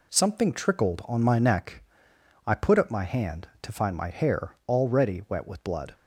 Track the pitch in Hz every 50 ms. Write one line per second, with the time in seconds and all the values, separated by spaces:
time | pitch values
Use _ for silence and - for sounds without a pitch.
0 | _ _ - - 185 208 214 - 233 185 127 - - - 190 - 110 92 87 87
1 | - - 120 117 117 120 120 117 120 127 104 87 - - - - - _ _ _
2 | _ _ _ _ _ _ _ _ _ - 107 - - - 208 208 - - 120 104
3 | 92 90 - 127 110 85 - 82 - - _ _ - - - - 110 101 90 82
4 | 82 87 - - 160 147 98 - - - - _ _ - 123 127 131 123 120 135
5 | 135 107 95 90 107 _ 98 82 - - 95 - _ 98 87 78 69 - - _
6 | _